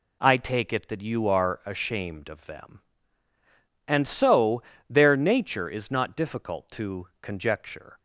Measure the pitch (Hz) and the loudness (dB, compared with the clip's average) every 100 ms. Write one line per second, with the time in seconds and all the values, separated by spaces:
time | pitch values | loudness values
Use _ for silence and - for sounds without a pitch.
0 | _ _ 135 131 - 123 110 110 - 104 | _ _ 2 2 0 -4 -2 -4 -6 -10
1 | 107 117 107 95 92 90 101 98 - 110 | -4 -2 2 2 2 -2 -8 -8 -6 -4
2 | 90 78 73 78 - 76 - - _ _ | -6 -10 -14 -16 -16 -16 -16 -20 _ _
3 | _ _ _ _ _ _ _ _ - 147 | _ _ _ _ _ _ _ _ -2 0
4 | 143 - 262 170 110 120 - - _ 135 | 0 2 4 6 4 -2 -8 -20 _ 6
5 | 147 139 156 247 - 104 85 107 - 135 | 6 6 2 2 0 -6 -6 -8 -4 -2
6 | 127 - 160 120 - 82 _ - 104 92 | -2 -4 -6 -6 -8 -10 _ -8 -6 -8
7 | 90 _ - 98 113 104 - - - - | -12 _ -12 -4 -2 -2 -6 -18 -18 -20